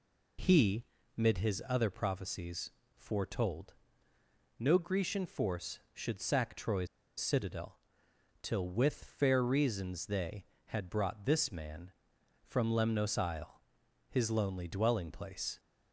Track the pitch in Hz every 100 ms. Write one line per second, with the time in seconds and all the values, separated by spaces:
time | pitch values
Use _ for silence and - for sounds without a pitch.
0 | _ _ _ - - 180 104 107 - _
1 | _ - 113 107 110 98 - 127 110 -
2 | 101 92 95 - 87 87 - _ _ _
3 | - 104 95 - 107 80 98 - _ _
4 | _ _ _ _ _ _ 120 180 170 190
5 | 185 202 180 - 104 87 - - _ -
6 | - 107 - 139 120 - - 101 90 _
7 | _ - - 139 92 90 - - _ _
8 | _ _ _ _ - 107 90 92 143 -
9 | - - 139 131 123 139 139 101 92 90
10 | - 101 85 101 - _ _ 110 90 107
11 | 95 104 104 156 - 85 78 76 90 _
12 | _ _ _ _ _ 131 113 113 110 110
13 | 107 - 87 80 76 - _ _ _ _
14 | _ 127 110 110 98 92 87 98 113 113
15 | 85 - 95 87 - - _ _ _